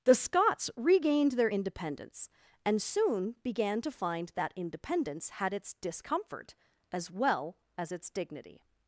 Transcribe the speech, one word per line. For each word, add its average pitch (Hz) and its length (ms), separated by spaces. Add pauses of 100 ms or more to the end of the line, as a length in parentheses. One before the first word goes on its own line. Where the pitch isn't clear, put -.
The 254 120
Scots - 600
regained 294 580
their 233 180
independence, 185 800 (360)
and 208 160
soon 233 640
began 214 380
to 302 100
find 170 460
that 165 180
independence 170 880
had 190 120
its 202 200
discomfort - 800 (380)
as 175 180
well 180 460 (200)
as 175 140
its 175 180
dignity. 143 540 (240)